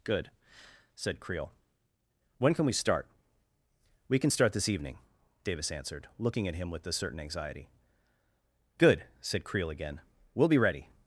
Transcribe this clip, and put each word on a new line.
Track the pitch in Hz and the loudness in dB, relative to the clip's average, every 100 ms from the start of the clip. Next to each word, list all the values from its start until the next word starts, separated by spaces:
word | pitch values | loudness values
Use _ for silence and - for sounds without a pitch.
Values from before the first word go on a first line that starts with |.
Good," | - 98 - _ _ - - - _ | 0 -2 -2 _ _ -20 -20 -20 _
said | - 104 - | -6 -6 -4
Creel." | - 85 - _ _ _ _ _ _ _ _ _ | -6 -6 -6 _ _ _ _ _ _ _ _ _
When | 131 | 2
can | 165 | 4
we | 147 | 2
start?" | 104 - 80 - _ _ _ _ _ _ _ _ _ _ | 2 2 0 -2 _ _ _ _ _ _ _ _ _ _
"We | 135 | 2
can | 151 | 2
start | - 117 | 4 2
this | 104 101 | 2 -2
evening," | 95 71 - _ _ _ _ | -2 -6 -12 _ _ _ _
Davis | - 82 76 | -6 -4 -4
answered, | 76 67 73 - - | -6 -8 -12 -14 -6
looking | 113 120 95 | -4 -2 -4
at | |
him | 80 87 | -4 -6
with | 82 87 | -8 -6
a | |
certain | - 92 78 | -6 -6 -8
anxiety." | 73 80 76 76 - _ _ _ _ _ _ _ _ _ _ - | -10 -8 -8 -10 -16 _ _ _ _ _ _ _ _ _ _ 4
Good," | 165 82 - - | 6 6 -2 -14
said | - 95 | -6 -6
Creel | - 104 82 | -4 -4 -4
again." | 76 76 73 _ _ _ | -6 -8 -10 _ _ _
We'll | - 165 | 0 4
be | 147 | 6
ready." | 107 71 - _ | 4 0 -12 _